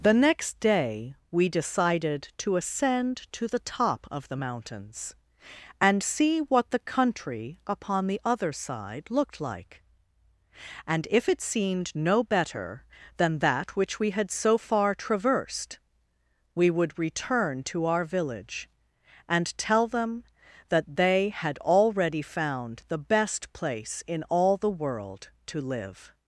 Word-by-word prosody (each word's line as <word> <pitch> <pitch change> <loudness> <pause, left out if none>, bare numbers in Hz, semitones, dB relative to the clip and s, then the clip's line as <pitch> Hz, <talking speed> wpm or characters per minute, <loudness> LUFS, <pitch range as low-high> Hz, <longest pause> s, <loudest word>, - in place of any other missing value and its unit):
The 210 +1 +7
next 295 +7 +4
day 135 - +1 0.2
we 175 +1 +3
decided 165 -3 0
to 195 -3 +1
ascend 255 - 0
to 230 - -3
the 245 +1 -2
top 240 0 -1
of 145 -1 -9
the 135 0 -6
mountains, 115 -4 -8 0.7
and 195 +1 +6
see 310 +9 +3
what 265 -6 +2
the 250 - +1
country 170 - -2
upon 195 -1 -2
the 200 +2 -2
other 235 - 0
side 130 - -9
looked 280 - -1
like, 115 - -9 1.0
and 160 0 0
if 225 - +4
it 370 - +2
seemed 190 -5 -1
no 180 +10 +3
better 220 - -2 0.3
than 165 -4 +2
that - - +1
which 195 -1 -1
we 215 -1 +1
had 210 -1 -2
so 220 0 +4
far 205 -3 +2
traversed 225 +7 -1 0.8
we 175 0 +5
would 170 -2 0
return 160 - -1
to 165 +2 -2
our 170 +1 +2
village 155 - -5 0.6
and 170 0 +1
tell 220 +2 +4
them 230 0 -3 0.5
that 160 -4 +1
they 185 +3 +5
had 155 -9 -4
already 185 -4 +4
found 135 -7 -5
the 165 -1 -4
best 215 +7 +1
place 110 -3 -5
in 165 -1 -4
all 180 +3 +5
the 210 +2 0
world 120 - -7 0.2
to - - -6
live. 120 -9 -7
180 Hz, 140 wpm, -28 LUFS, 150-220 Hz, 1.0 s, The